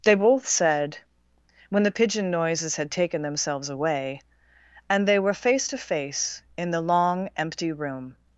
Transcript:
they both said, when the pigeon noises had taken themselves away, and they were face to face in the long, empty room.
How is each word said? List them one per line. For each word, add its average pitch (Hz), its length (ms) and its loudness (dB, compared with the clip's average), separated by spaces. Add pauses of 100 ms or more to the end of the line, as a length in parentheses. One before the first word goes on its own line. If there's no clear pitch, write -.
they 214 120 8
both 233 320 4
said, 151 500 0 (720)
when 208 140 2
the 208 80 2
pigeon 208 400 0
noises 165 440 -2
had 151 140 -4
taken 170 320 -2
themselves 147 480 -4
away, 139 500 -4 (680)
and 202 180 2
they 202 120 4
were 196 140 2
face 247 360 0
to 269 100 -6
face - 640 -6 (160)
in 175 140 -4
the 165 100 0
long, 175 540 2
empty 160 380 -4
room. 135 420 -8 (240)